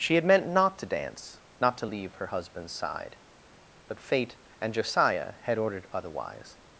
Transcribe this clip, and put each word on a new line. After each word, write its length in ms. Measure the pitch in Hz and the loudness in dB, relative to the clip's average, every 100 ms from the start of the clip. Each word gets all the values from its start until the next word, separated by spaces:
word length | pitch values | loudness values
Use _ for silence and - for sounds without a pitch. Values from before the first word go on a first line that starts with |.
She 140 | - | 4
had 100 | 165 | 4
meant 220 | 170 196 - | 6 6 6
not 320 | 185 190 - | 4 4 0
to 80 | - | -4
dance 560 | 82 67 - - - - - | -4 -4 -10 -16 -18 -20 2
not 160 | 123 123 | 2 2
to 100 | |
leave 300 | 113 107 95 | -6 -6 -8
her 140 | - 92 | -8 -4
husband's 480 | 92 87 90 85 | -4 -6 -12 -10
side; 420 | - 82 76 - - - - - - - - - | -6 -6 -6 -10 -14 -20 -20 -20 -20 -20 -20 -14
but 100 | 110 | -14
fate 380 | - 139 120 - - - | 0 0 0 -8 -20 -6
and 140 | 110 | -4
Josiah 580 | 110 104 - 139 90 82 - | -2 0 4 4 2 -4 -6
had 140 | - 110 | -2 0
ordered 300 | 110 98 - | 0 -4 -6
otherwise. 680 | 95 87 73 50 53 55 - - | -8 -6 -8 -8 -12 -18 -20 -20